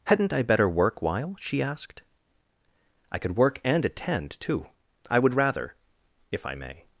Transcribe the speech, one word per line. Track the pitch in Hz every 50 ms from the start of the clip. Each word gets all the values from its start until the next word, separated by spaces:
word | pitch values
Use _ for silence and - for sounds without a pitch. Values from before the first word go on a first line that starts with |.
| _
'Hadn't | - 214 196 202 190 151
I | 139
better | 123 117 110 107 107
work | 95 82 85 90 110 - -
while?' | 82 80 85 104 143 180 196 -
she | - - - 139
asked. | 131 139 147 - - - - - _ _ _ _ _ _ _ _ _ _ _ _ _ _ _ _ _ _ _ _ _ _
'I | - 90
could | - 92 90
work | 113 127 139 135 - -
and | 127 139 170 143
attend | - - - - - 165 120 147 139 - _
too. | - - 156 82 - - _ _ _ _ _ _ _ -
I | 117 123
would | 127 131 123
rather, | 135 139 139 131 67 62 - - _ _ _ _ _ _ _ _ _ _ _
if | - - -
I | 69 67
may. | 69 67 64 65 - - _ _ _